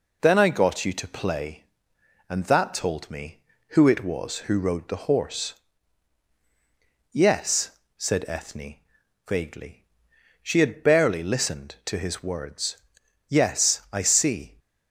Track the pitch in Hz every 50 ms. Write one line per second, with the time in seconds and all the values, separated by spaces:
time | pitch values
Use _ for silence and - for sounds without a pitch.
0 | _ _ _ _ - 160 185 208 202 185 143 - 98 90 - - - 98 90 -
1 | - - - - - 95 82 73 76 76 76 - _ _ _ _ _ _ _ _
2 | _ _ _ _ _ _ 90 92 87 - 135 165 190 - - - - 90 80 76
3 | - - 78 73 73 76 - _ _ _ _ _ _ _ - 160 151 135 117 -
4 | 101 90 80 67 - - - - - - 104 98 92 92 87 85 80 - - -
5 | - - 143 123 80 73 - - - - - _ _ _ _ _ _ _ _ _
6 | _ _ _ _ _ _ _ _ _ _ _ _ _ _ _ _ _ _ _ _
7 | _ _ _ 139 175 208 147 82 - - - - - - _ _ _ _ _ _
8 | - - 104 92 - - 82 80 - - - 78 71 71 71 _ _ _ _ _
9 | _ _ _ _ _ - 101 90 82 73 - - - - - _ _ _ _ _
10 | _ _ _ _ _ _ _ _ _ - - 170 160 123 104 - _ 147 151 165
11 | 160 123 90 82 82 90 120 131 - - 78 71 69 71 - _ _ - - 90
12 | 92 90 87 - - 92 90 80 71 73 76 - - - - _ _ _ _ _
13 | _ _ _ _ _ _ 139 151 127 101 - - - - - - _ _ - 98
14 | 92 - - - - 151 117 80 69 - _ _ _ _ _ _ _ _